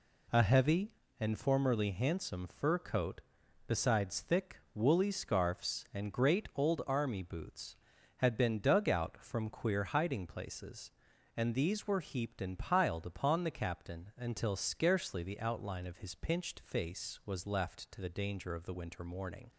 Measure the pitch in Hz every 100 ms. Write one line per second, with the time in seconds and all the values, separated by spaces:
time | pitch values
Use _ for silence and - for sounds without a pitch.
0 | _ _ - 120 98 131 131 170 214 _
1 | _ _ 110 107 - 135 135 110 104 90
2 | 131 185 - 92 90 - 147 175 - 104
3 | 87 - _ _ _ - - 117 127 110
4 | 98 - - 180 - - _ 104 120 175
5 | 202 190 - 98 87 92 - - - 101
6 | 104 110 135 185 - - 147 165 - 135
7 | 143 101 87 85 85 - - - _ _
8 | - _ 127 113 120 110 131 190 202 90
9 | 82 - - 117 110 - 113 101 101 147
10 | 170 120 87 - 92 - - - - _
11 | _ _ _ - 117 117 156 208 - 196
12 | - 127 113 - 92 92 - 185 147 82
13 | 85 - 139 165 170 - 104 - - 85
14 | 95 - 120 117 110 98 - - 165 185
15 | - 92 87 101 113 117 101 92 90 87
16 | 95 - - 175 - - - 123 82 -
17 | - - - 95 101 101 85 - - -
18 | 92 87 101 98 90 85 85 90 85 -
19 | 87 87 95 85 80